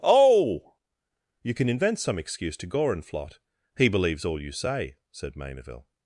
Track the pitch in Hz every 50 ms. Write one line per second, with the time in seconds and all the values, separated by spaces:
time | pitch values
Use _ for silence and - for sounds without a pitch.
0 | - 180 220 269 277 269 240 208 170 117 90 71 _ _ _ _ _ _ _ _
1 | _ _ _ _ _ _ _ _ _ 120 117 - 131 123 120 123 190 214 233 -
2 | - 147 110 85 78 - - - 90 82 76 - - 87 90 139 156 139 101 82
3 | 76 - - 76 73 73 - _ _ _ _ _ _ _ _ - 131 117 98 98
4 | 90 85 80 71 - 87 80 76 71 71 71 - - 123 135 131 101 65 65 _
5 | _ _ _ - - 69 67 71 69 69 67 65 60 62 60 60 _ _ _ _
6 | _